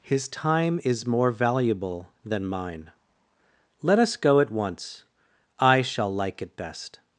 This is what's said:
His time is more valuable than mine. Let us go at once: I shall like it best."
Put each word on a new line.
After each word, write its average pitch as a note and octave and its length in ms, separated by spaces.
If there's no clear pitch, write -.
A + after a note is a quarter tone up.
His C3+ 260
time E3 560
is A#2+ 220
more B2 260
valuable G#2+ 800
than G2+ 220
mine. F2+ 460
Let G3 180
us A3+ 160
go C#3+ 240
at C3+ 100
once: G2+ 540
I C3 220
shall G#2+ 320
like G2 280
it - 140
best." - 440